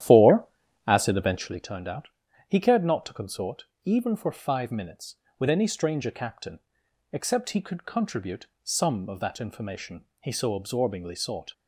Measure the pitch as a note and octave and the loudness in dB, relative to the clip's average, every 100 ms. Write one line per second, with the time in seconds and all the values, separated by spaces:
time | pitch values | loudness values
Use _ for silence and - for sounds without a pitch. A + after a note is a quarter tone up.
0 | - A#2 A2 A3 - _ _ _ - G#2 | 10 10 12 6 0 _ _ _ 2 2
1 | - G2 F#2+ F2+ - F2+ - G2 F2+ A2 | 4 0 0 -2 -8 -12 -10 -10 -10 -10
2 | - _ _ _ _ G3 A#3+ A#3+ E3+ D#3 | -14 _ _ _ _ 2 4 4 4 0
3 | - - G2 - F#2+ - - _ F3+ A#3 | -4 -12 -10 -6 -6 -6 -18 _ -2 -2
4 | A#3+ G#3+ E3+ - - C3 A#2+ A2 F2 - | 0 -2 -4 -6 -4 -2 -2 -6 -8 -12
5 | - - _ _ C3 E3 G#3+ - D#3+ D3+ | -18 -20 _ _ 2 2 2 0 -2 0
6 | A#2+ - A#2+ - - E2 _ _ _ _ | -4 -6 -10 -10 -14 -14 _ _ _ _
7 | _ C#3+ - B3 - G3+ - F3+ - A#3 | _ -8 -2 -2 -2 -6 -4 -10 -4 -4
8 | G#3 A#2 F#2 F#2 - _ - - F3 A2 | -2 -4 -6 -10 -12 _ -6 -2 0 -2
9 | F#2+ F#2+ G2+ - A2 - G#2 F#2 - F2 | -6 -6 -6 -6 -10 -8 -10 -8 -12 -16
10 | _ _ - A#2 B2 G2 F#2+ B2 B2 G2 | _ _ -8 -4 -2 -4 -4 -2 -2 -4
11 | F2 F2 - G2+ - - | -10 -8 -8 -8 -12 -20